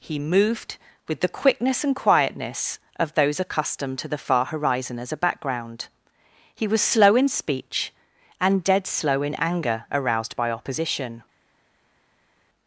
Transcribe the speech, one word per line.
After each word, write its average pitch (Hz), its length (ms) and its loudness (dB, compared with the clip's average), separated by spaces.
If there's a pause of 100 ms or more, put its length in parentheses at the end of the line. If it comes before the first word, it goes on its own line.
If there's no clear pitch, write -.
He 151 140 -6
moved 190 600 0 (280)
with 160 140 -2
the - 140 0
quickness - 480 2
and 277 120 2
quietness 139 840 2 (160)
of 156 180 -2
those 147 260 2
accustomed - 600 -4
to - 80 -8
the 139 100 -4
far 127 280 2
horizon 131 520 -2
as 120 140 -8
a 147 120 -2
background; 120 640 -4 (680)
he 226 100 -2
was 208 160 2
slow 208 340 6
in 262 140 4
speech; - 640 -6 (460)
and 190 240 2
dead 190 240 2
slow 139 340 0
in 147 140 -4
anger 147 560 -2
aroused 120 440 -2
by 120 140 -2
opposition. 123 720 -6 (1500)